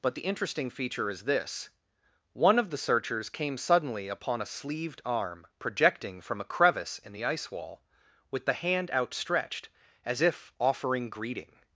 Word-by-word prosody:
But 130 -1 0
the - - -7
interesting 170 -7 -2
feature 125 -4 -3
is 95 -4 -7
this: - - -1 0.6
One 215 - +7
of 235 -5 +3
the 145 - -4
searchers 110 -4 +1
came 145 -3 -3
suddenly 125 - +3
upon 120 +4 -3
a - - -3
sleeved 155 +5 -6
arm 90 -8 -2
projecting 90 -1 +3
from 100 - -5
a - - -7
crevice 175 +10 +4
in 105 - -17
the 110 +4 -5
ice 150 +4 -2
wall, - - -9 0.5
with - - -4
the - - +4
hand 180 +1 0
outstretched 130 -2 -1 0.3
as 125 +4 -2
if 175 0 +2
offering 130 -1 +1
greeting! 115 +3 -7
125 Hz, 165 wpm, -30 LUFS, 110-160 Hz, 0.6 s, One